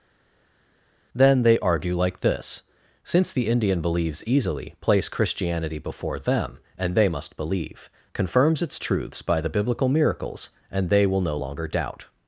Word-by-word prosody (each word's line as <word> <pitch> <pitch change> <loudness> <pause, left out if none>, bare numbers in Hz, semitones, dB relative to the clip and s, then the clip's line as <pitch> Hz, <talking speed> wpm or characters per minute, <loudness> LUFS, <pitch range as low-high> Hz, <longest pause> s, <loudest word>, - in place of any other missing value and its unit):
Then 135 0 +6
they 115 -1 +6
argue 90 -2 0
like 90 +1 -1
this: - - 0 0.4
since 180 +1 +2
the 125 -4 -1
Indian 105 -7 +2
believes 85 -2 -1
easily, 110 - 0
place - - +3
Christianity 80 -3 -2
before - - -6
them - - -2 0.2
and 90 -1 -2
they 110 -2 +6
must 85 - -4
believe; 80 +2 -5 0.2
confirms 135 - +2
its 170 -5 -1
truths - - -2
by 80 -2 0
the 80 - -2
biblical 115 +9 0
miracles, 150 +4 0 0.2
and 95 -2 -1
they 100 +1 +5
will 95 0 +1
no 75 -5 -1
longer 70 +2 -5
doubt. - - -4
95 Hz, 150 wpm, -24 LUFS, 85-120 Hz, 0.4 s, Then